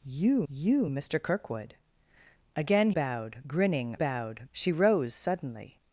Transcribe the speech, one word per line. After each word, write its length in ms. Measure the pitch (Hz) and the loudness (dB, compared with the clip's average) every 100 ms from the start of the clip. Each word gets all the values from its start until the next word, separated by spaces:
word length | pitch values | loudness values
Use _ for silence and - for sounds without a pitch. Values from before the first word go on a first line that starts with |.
"You 440 | 135 131 208 269 147 | -10 0 2 2 0
you, 420 | 135 175 285 180 | -2 2 2 2
Mister 320 | 135 - 156 | -2 -2 -2
Kirkwood!" 540 | - 190 - 110 107 - _ _ _ _ - _ _ - | 0 -4 -4 -8 -8 -18 _ _ _ _ -20 _ _ -6
Again 340 | 147 202 214 | 2 4 4
bowed, 540 | 185 139 120 113 113 139 | 2 0 -4 -6 -10 -6
grinning 500 | 151 196 147 120 | 0 2 2 -2
bowed. 540 | 113 147 123 113 110 127 | -2 -2 -2 -6 -10 -12
She 220 | - 185 | -4 -2
rose 420 | 160 202 196 120 - | 4 4 4 0 -2
suddenly. 640 | - 180 135 110 110 _ _ | -2 -2 -6 -10 -16 _ _